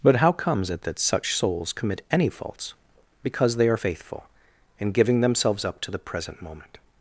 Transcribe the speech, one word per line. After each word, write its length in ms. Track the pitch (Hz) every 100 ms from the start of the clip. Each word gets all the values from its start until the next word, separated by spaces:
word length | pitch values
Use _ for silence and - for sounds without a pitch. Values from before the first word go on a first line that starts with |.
But 140 | 139 123
how 140 | 160
comes 380 | 175 - 120 92
it 120 | 85
that 180 | - 82
such 360 | - 95 -
souls 380 | - 104 85 85
commit 280 | - 107 95 _
any 180 | 170 151
faults; 440 | - - - - - _ _ _ _
because 320 | 143 - 123
they 120 | 117 117
are 100 |
faithful, 560 | 113 95 80 - - - _ _ _ _ _
in 120 | 101
giving 300 | 98 110 123
themselves 440 | 123 117 117 101
up 160 | 95 -
to 100 | -
the 80 | 95
present 440 | - 87 - -
moment. 360 | 82 78 - - _ _